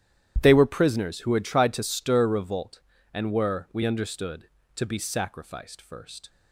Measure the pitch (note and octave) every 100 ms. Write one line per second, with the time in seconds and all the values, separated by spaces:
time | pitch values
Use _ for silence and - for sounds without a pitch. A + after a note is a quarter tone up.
0 | _ _ _ - C#3 C#3 C#3 - E3 A2+
1 | F#2 - A#2+ A#2 G2+ C3+ B2 A#2 A2 -
2 | - B2 A2+ G#2+ F2+ F#2+ - - _ _
3 | _ G2+ A2 G#2+ G#2 F#2+ F#2 A2 A2+ A2
4 | G#2 - F#2 D2+ - _ _ - A2 G#2+
5 | - A#2 F#2+ - - B1+ - - _ B1
6 | - - - _ _